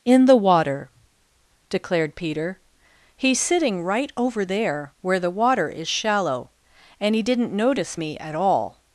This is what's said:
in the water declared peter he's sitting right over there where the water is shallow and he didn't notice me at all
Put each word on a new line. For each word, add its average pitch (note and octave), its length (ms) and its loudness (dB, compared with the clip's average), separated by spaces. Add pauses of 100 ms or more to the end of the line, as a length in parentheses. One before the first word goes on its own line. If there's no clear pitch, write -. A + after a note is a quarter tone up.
in B3+ 220 6
the C4 100 8
water D#3+ 560 2 (760)
declared E3 460 -2
peter D#3+ 440 -6 (560)
he's C4 240 0
sitting B3 440 0
right A3+ 320 -4
over A#3+ 300 -2
there F3 480 -4 (100)
where F#3 180 0
the F3 100 -2
water G#3+ 400 0
is D#3+ 180 -10
shallow F#3 640 -2 (500)
and G#3 160 0
he A3+ 60 0
didn't A#3+ 300 0
notice G#3+ 460 -2
me D#3 220 -8
at D#3 180 -12
all D#3 460 0 (120)